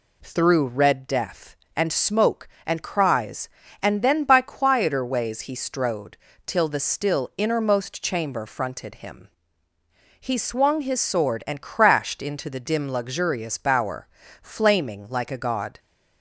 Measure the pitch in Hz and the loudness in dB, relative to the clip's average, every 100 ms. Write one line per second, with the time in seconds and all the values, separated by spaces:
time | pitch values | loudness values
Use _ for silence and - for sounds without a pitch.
0 | _ _ - - 170 170 135 123 143 135 | _ _ -6 2 4 4 2 4 4 2
1 | 131 131 107 - - _ _ - 165 - | 0 -2 -2 -8 -20 _ _ -2 -2 0
2 | - 214 196 - - _ - 160 - - | 0 4 4 2 -16 _ -6 -6 -4 2
3 | 190 135 107 107 - _ - - 208 208 | 4 2 -2 -10 -14 _ -20 -2 0 2
4 | 247 311 269 262 254 - 269 262 175 135 | 2 2 4 4 4 0 2 2 2 0
5 | 123 127 113 110 - 127 - - 123 107 | 0 0 -2 -6 -8 -8 -8 -2 -2 -2
6 | 104 - _ _ - 185 160 147 - - | -10 -20 _ _ -4 0 0 0 -4 -2
7 | 202 156 127 - 214 233 214 202 190 - | 0 0 -2 -4 -2 0 2 2 0 -8
8 | - 180 151 123 107 - 127 127 107 - | -4 -2 -2 -6 -8 -6 -6 -6 -12 -12
9 | 101 62 - _ _ _ _ _ _ _ | -14 -16 -20 _ _ _ _ _ _ _
10 | _ _ - 254 - 240 277 311 262 254 | _ _ -4 -4 -2 2 2 2 -2 -4
11 | - 180 139 113 - 147 - - 214 135 | 0 0 0 -2 -6 -10 -10 4 6 6
12 | - - 143 143 151 131 120 156 143 127 | 0 -8 -8 -6 -8 -8 -4 -2 -2 -4
13 | 120 135 175 127 110 - 139 127 104 67 | -4 -4 -2 -2 -6 -4 2 2 0 -6
14 | - _ - - - - 214 202 131 101 | -12 _ -20 -20 -18 0 2 4 -2 -10
15 | 104 127 120 131 120 110 104 - _ _ | -6 -6 -4 -4 -4 -4 -6 -10 _ _
16 | _ _ | _ _